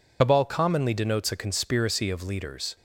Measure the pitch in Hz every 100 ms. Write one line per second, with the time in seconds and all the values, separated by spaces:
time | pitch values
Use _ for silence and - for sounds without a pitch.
0 | _ _ 123 139 135 - 170 160 127 107
1 | 110 107 - 104 101 95 - 120 113 -
2 | 101 90 92 98 85 65 - -